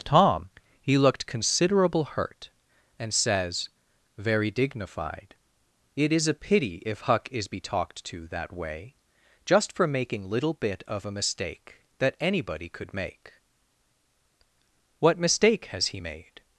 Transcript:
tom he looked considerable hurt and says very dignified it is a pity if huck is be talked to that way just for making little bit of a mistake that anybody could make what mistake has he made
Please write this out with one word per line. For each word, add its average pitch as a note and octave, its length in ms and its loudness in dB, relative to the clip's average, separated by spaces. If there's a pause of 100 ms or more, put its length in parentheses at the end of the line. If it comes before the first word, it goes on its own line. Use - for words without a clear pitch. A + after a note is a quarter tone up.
tom C#3 460 4 (320)
he C3+ 160 2
looked C#3 300 4
considerable F3 760 2
hurt - 440 -8 (480)
and A2 160 -8
says F#2 560 0 (480)
very G#2+ 320 0
dignified G2+ 840 -4 (600)
it D3 160 2
is D#3 160 2
a D#3 60 2
pity C3+ 520 0
if A2 160 -6
huck - 300 2
is G#2+ 160 -6
be G2+ 120 -10
talked - 460 -4
to E2 240 -12
that E2+ 220 -8
way E2+ 440 -10 (500)
just G3 260 4
for - 140 2
making B2+ 420 -4
little B2+ 280 0
bit G2 320 -4
of G#2 180 -6
a G#2 60 -8
mistake - 720 -6 (160)
that C3 200 2
anybody G2+ 480 -2
could - 280 -14
make - 380 -8 (1700)
what D#3+ 200 6
mistake - 460 4
has - 220 -4
he G2 140 -8
made D#2+ 400 -12 (200)